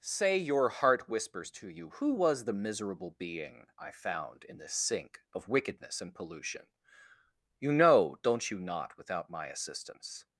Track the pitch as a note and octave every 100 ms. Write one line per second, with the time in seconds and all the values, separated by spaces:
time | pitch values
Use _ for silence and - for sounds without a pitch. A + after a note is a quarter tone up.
0 | - - G3 F#3+ D#3+ C#3 B2+ - C3 B2
1 | - A2 - F#2 E2 - F#2 E2 E2 -
2 | D4 B3 E3+ C3+ A#2 G2+ G#2+ G#2+ G#2 F2+
3 | F2+ - F2 E2 D2 A#1+ - - C#2+ -
4 | G2+ E2+ C2 A#1+ - - D2 - - G#2
5 | C#2+ - _ F#2+ - C3+ G#2 - - -
6 | F2 - E2+ D#2+ - - - _ _ -
7 | - _ _ _ _ _ C#3 D3 E3+ C3
8 | D#2+ - B2 A#2+ - G2+ F2+ F2 C2 -
9 | - F2+ - E2 D2 C#2 - C#2 - -
10 | - - -